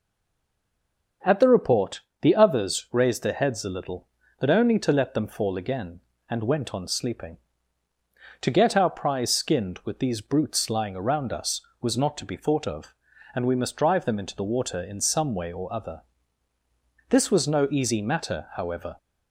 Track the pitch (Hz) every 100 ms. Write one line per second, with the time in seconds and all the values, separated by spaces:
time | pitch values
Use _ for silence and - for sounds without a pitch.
0 | _ _ _ _ _ _ _ _ _ _
1 | _ _ 190 202 262 240 - 113 92 -
2 | _ _ 143 214 214 131 98 - - 120
3 | 127 110 110 - 139 117 101 92 - 90
4 | _ _ _ _ 131 185 240 220 - 143
5 | 127 - 107 - 101 95 92 131 90 87
6 | _ _ _ 117 110 151 117 98 87 -
7 | 120 113 87 82 _ _ _ _ _ _
8 | _ _ - - - 139 233 196 175 -
9 | 147 135 120 - - 147 92 87 - -
10 | 131 113 - 143 147 - - 110 107 92
11 | 104 151 127 78 - - _ _ 120 113
12 | 139 - - 90 - 151 104 78 - _
13 | _ _ - 127 123 127 120 - 151 185
14 | 131 107 95 - 98 123 127 90 90 101
15 | - 156 151 98 85 90 92 113 87 82
16 | _ _ _ _ _ _ _ _ _ _
17 | _ 262 - 185 147 147 139 143 120 113
18 | 104 131 - 82 - - 87 85 87 80
19 | _ _ _